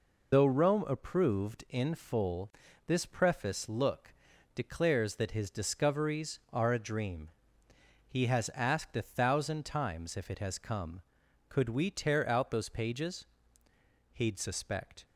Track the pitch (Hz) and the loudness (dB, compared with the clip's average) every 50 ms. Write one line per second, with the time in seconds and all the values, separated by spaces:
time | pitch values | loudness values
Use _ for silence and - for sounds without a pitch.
0 | _ _ _ _ _ _ 135 135 139 139 127 135 165 185 208 214 - - 135 - | _ _ _ _ _ _ 6 8 8 8 6 6 6 6 4 4 2 0 -2 -4
1 | - - - 180 185 135 101 98 98 104 113 - - _ - 123 127 156 165 - | -4 -2 2 4 4 4 4 2 0 -4 -6 -10 -14 _ -2 0 0 0 -2 -4
2 | - - - 113 101 90 87 87 98 101 - - - - - _ _ - 160 175 | -6 -2 0 0 0 0 -2 -4 -6 -10 -14 -20 -20 -20 -20 _ _ 0 0 0
3 | - - - - 185 180 160 - - 101 92 - - - 107 113 139 127 82 - | 0 -6 0 2 4 4 4 2 -4 -4 -4 -4 -6 -6 -2 0 0 0 0 -2
4 | _ - - _ _ - - - _ _ _ - 123 _ - - 170 165 151 120 | _ -20 -20 _ _ -20 -20 -20 _ _ _ -10 -8 _ -4 0 2 2 4 2
5 | 110 104 - - 113 - - 110 104 95 _ - 101 - - - 151 147 139 147 | 2 0 0 -4 -4 -2 -2 -4 -4 -4 _ -6 -4 -4 -2 2 0 0 2 0
6 | 151 151 151 151 156 151 - - _ _ - 123 113 117 123 117 107 - 110 110 | -2 -2 -2 -4 -6 -8 -10 -12 _ _ 0 2 2 4 2 2 -2 -4 -2 -2
7 | 107 98 87 80 76 80 - _ _ _ _ _ _ _ - _ - - _ _ | -2 -2 -4 -8 -10 -14 -16 _ _ _ _ _ _ _ -20 _ -20 -20 _ _
8 | _ _ - 131 127 117 127 120 110 - - - 120 123 147 160 - - - 117 | _ _ 0 0 2 4 2 2 0 -2 -4 -2 0 0 0 0 -4 -4 -6 -6
9 | - - - - 120 123 139 151 143 151 156 156 139 - - 151 139 104 82 82 | -6 -4 0 2 2 4 4 2 0 -2 -4 -6 -6 -4 -4 -2 -2 -2 -4 -6
10 | 85 82 - 101 - - 98 - 104 95 - - - - 117 101 87 80 82 98 | -8 -8 -8 -8 -6 -6 -6 -6 -4 -6 -6 -8 -6 -6 -4 -4 -4 -6 -10 -14
11 | - _ _ _ _ _ _ _ _ _ - 139 127 113 113 135 170 202 - - | -16 _ _ _ _ _ _ _ _ _ 0 0 0 0 0 -2 -2 -2 -4 -2
12 | - 156 147 151 131 110 120 120 131 - - 113 104 - - 120 113 113 120 131 | 0 0 2 2 2 2 0 0 0 0 -2 -4 -4 -4 -6 -4 -4 -4 -2 -4
13 | 160 175 185 - - _ _ _ _ _ _ _ _ _ _ _ _ _ _ _ | -6 -6 -6 -10 -16 _ _ _ _ _ _ _ _ _ _ _ _ _ _ _
14 | _ _ _ - 117 110 101 - - - 92 - - - 104 92 - _ - - | _ _ _ -2 -2 -2 0 -2 -6 -6 -6 -6 -6 -4 -4 -4 -4 _ -20 -20
15 | - _ _ | -20 _ _